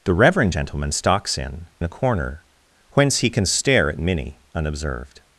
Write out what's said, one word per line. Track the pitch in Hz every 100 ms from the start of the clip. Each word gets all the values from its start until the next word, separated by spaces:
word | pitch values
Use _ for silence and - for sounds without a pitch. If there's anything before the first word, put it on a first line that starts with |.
The | -
reverend | 87 139 196 104
gentleman | 85 67 73 73
stalks | - 101 98 - -
in, | 67 71 85 _
in |
a | 85
corner, | - 131 104 64 73 _ _ _ _ _
whence | - 143 -
he | 120
can | - 90
stare | - - 127 73
at | 69
Minnie | 85 85 67 - _
unobserved. | - 78 76 78 60 62 - _